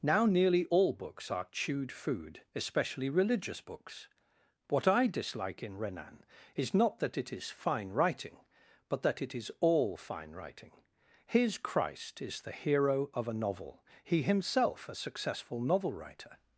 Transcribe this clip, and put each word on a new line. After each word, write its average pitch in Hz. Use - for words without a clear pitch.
Now 170
nearly 180
all 175
books -
are 92
chewed 139
food 82
especially -
religious 190
books.... -
What 139
I 233
dislike 101
in 98
Renan 95
is 135
not 208
that 139
it 127
is -
fine 117
writing, 135
but 131
that -
it 131
is 117
all 143
fine 80
writing. 85
His 233
Christ -
is 113
the 104
hero 139
of 117
a 117
novel; 98
he 165
himself, 202
a 113
successful -
novel 160
writer. 76